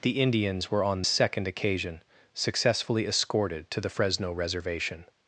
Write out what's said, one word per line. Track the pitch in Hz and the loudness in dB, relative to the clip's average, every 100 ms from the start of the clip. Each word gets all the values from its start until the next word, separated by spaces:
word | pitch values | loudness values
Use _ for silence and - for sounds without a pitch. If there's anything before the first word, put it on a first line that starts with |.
The | 127 131 | 2 4
Indians | 131 113 101 92 87 | 4 4 2 0 0
were | 104 | 2
on | 98 95 92 | 2 2 0
second | - 117 - 95 | 2 2 2 -4
occasion | - 107 95 90 82 _ _ _ | -2 0 0 -4 -8 _ _ _
successfully | - - - 123 110 - 113 101 | -4 -4 2 2 2 0 0 2
escorted | - - 110 98 80 80 | 0 0 0 0 -4 -6
to | - | -4
the | 98 | -4
Fresno | - 101 90 92 | 0 0 0 -2
reservation. | 87 85 90 87 85 - 82 82 _ | -2 -2 -2 -4 -4 -4 -8 -16 _